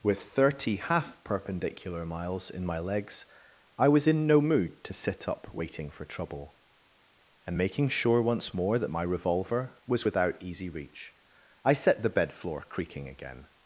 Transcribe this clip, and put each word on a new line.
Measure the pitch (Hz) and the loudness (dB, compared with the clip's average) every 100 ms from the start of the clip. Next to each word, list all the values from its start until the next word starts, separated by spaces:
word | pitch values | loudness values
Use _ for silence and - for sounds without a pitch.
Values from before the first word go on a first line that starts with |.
With | 104 98 | 2 0
thirty | - - 139 143 - 98 | -2 2 2 4 -2 -2
half | - 165 - - | 0 0 -2 -14
perpendicular | - 101 - 92 87 - 95 85 82 | -4 -4 -4 -4 -4 -6 -8 -6 -6
miles | 82 87 95 - | -6 -4 -4 -4
in | - | -4
my | 90 82 | -4 -2
legs | 90 104 101 - - - - _ _ - | -2 -4 -2 -6 -8 -20 -20 _ _ 4
I | 135 | 6
was | 147 156 | 8 6
in | 156 | 4
no | 151 151 | 6 6
mood | 147 147 82 - | 6 2 2 -6
to | - | -6
sit | 98 - 98 - | 0 0 0 -4
up | - - | -4 -8
waiting | - 82 - 73 | -8 -6 -6 -10
for | - | -10
trouble, | 76 - 85 73 71 _ _ _ _ _ _ _ _ _ | -12 -8 -8 -8 -12 _ _ _ _ _ _ _ _ _
and | - 90 | -4 0
making | 95 - 139 | 0 2 0
sure | - 120 120 | 2 4 4
once | 117 117 - | 2 0 -2
more | 95 92 120 | 0 0 0
that | 82 | -2
my | 82 | -2
revolver | 87 87 92 87 95 120 127 - | -2 -2 0 0 0 -4 -4 -12
was | - 120 | -2 0
without | 107 95 90 - | 2 2 0 -2
easy | 92 85 92 | -8 -8 -8
reach, | 78 71 - - _ _ _ _ _ | -8 -12 -16 -18 _ _ _ _ _
I | 127 | 2
set | 143 - - | 6 4 4
the | 110 | 2
bed | - 80 | 2 0
floor | - 90 73 | -2 -8 -8
creaking | - - 82 71 67 | -8 -6 -6 -8 -12
again. | 69 69 64 67 _ | -12 -14 -14 -20 _